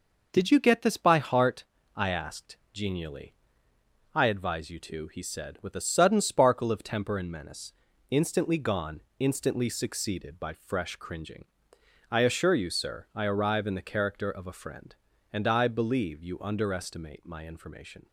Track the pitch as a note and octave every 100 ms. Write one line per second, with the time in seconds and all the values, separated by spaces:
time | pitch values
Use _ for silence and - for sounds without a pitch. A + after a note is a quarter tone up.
0 | _ _ _ - F#3 C#4+ A#3+ A#3 A3+ -
1 | F3 E3 - B2+ B2+ - - _ _ -
2 | G2 F2 D#2 - _ - _ G2+ G2+ F2+
3 | D#2+ C#2 - _ _ _ _ _ _ _
4 | _ D#3 B2 G2+ F2+ E2 D#2+ E2 - D#2+
5 | D#2+ - - - D2 - G2 F#2 - -
6 | F#3+ G#3+ - - B2+ B2 A#2 G#2+ - A2
7 | G2+ G2+ F2+ D#2+ D2 - - _ _ _
8 | _ C3+ E3 - E3 E3 A#2 F#2+ D#2 D#2
9 | _ _ C3+ C3+ C3+ A#2+ A#2+ - A#2 -
10 | - F2+ D2 E2+ D#2+ E2 - F#2+ E2+ -
11 | - E2 D#2 - - _ _ _ _ _
12 | _ A#2 B2 - F3+ D#3+ F2 - - A1+
13 | - A2 G#2 G2+ G#2 G#2+ G#2 F#2 - G#2+
14 | G2+ - G2+ - F2+ - D#2+ - - -
15 | _ _ _ G#2 A2 A#2 B2 A#2 A2+ C3
16 | F#2 D2+ E2+ F2 G2+ G#2 G#2 F#2 - F2
17 | D#2+ C#2 - D#2+ D#2+ D#2+ - D2 - -
18 | _